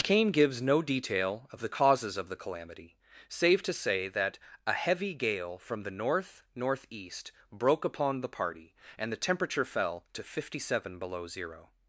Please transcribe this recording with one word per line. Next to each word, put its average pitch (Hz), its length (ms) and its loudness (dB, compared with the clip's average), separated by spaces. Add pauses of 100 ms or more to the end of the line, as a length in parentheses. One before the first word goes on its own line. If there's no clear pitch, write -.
Kane 214 280 4
gives 143 300 6
no 139 200 4
detail 113 680 0
of 98 80 -16
the 110 100 -4
causes 127 480 4
of 90 100 -4
the 90 80 -6
calamity 85 640 -10 (320)
save 175 340 4
to - 80 -2
say 95 380 0
that 98 300 0 (280)
"a 107 60 0
heavy 180 400 0
gale 98 440 -2
from 107 260 -8
the 95 80 -6
north 135 520 -2 (120)
northeast 123 760 -6 (200)
broke 127 340 4
upon 135 360 0
the 123 60 -6
party, 82 460 -4 (240)
and 113 160 -4
the 107 60 -2
temperature 175 480 0
fell 87 480 -2
to 110 100 -10
fifty - 340 -8
seven 113 400 -2
below 90 300 -6
zero." 82 420 -10 (180)